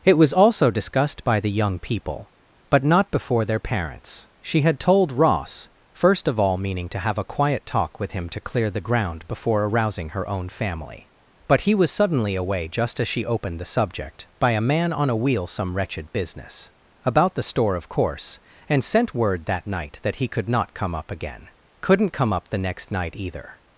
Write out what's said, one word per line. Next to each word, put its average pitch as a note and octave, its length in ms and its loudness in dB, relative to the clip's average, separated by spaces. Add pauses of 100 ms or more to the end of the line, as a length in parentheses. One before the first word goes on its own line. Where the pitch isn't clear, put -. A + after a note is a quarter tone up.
It F3+ 140 6
was D3+ 160 6
also F#3 380 6
discussed C3 520 0
by A2+ 160 2
the G2+ 120 0
young G2+ 260 0
people, - 540 -6 (400)
but C#3 120 4
not E3+ 280 2
before A#2 340 0
their G#2+ 140 -2
parents. D#2+ 680 -6 (140)
She - 200 0
had D3+ 180 2
told F#3 320 4
Ross, A#2+ 580 0 (240)
first F#3 340 4
of A#2+ 120 0
all, F#2+ 180 4
meaning F#2 320 -4
to - 100 -6
have G2+ 200 -2
a G2 40 -4
quiet C#3+ 440 -2
talk F#2+ 320 -2
with G2+ 140 -4
him F2 160 -4
to G#2 120 -8
clear A2+ 300 -2
the F#2+ 100 -4
ground F#2 460 -2
before A2 360 0
arousing G#2+ 460 0
her F#2+ 180 -4
own F#2 220 -4
family; E2+ 600 -8 (360)
but C#3 140 4
he G#3 140 2
was F#3 160 2
suddenly B2 480 0
away F#2 320 -2
just A#2+ 320 -2
as A#2 80 0
she - 160 -2
opened F#2+ 340 -2
the - 160 -4
subject, F2+ 540 -4 (100)
by B2 120 2
a A2 160 2
man E3 260 0
on C#3+ 160 0
a A#2 80 0
wheel A2 320 0
some F#2 260 -4
wretched F#2 380 -6
business - 580 -6 (340)
about D3+ 300 2
the C3 80 -2
store G#2+ 320 0
of F2 140 -6
course - 500 -2 (300)
and C3+ 160 2
sent A#3 280 2
word G2 340 0
that F#2 200 -4
night E2+ 360 -6
that G#2+ 200 -2
he A#2+ 60 -2
could G#2 200 -4
not A#2 260 -2
come F2+ 200 -2
up D#2 160 -8
again. C#2+ 380 -10 (320)
Couldn't F#3+ 300 4
come A2+ 220 0
up - 180 -2
the G2+ 80 -2
next F#2 300 -4
night F2+ 280 -4
either. E2 420 -10 (180)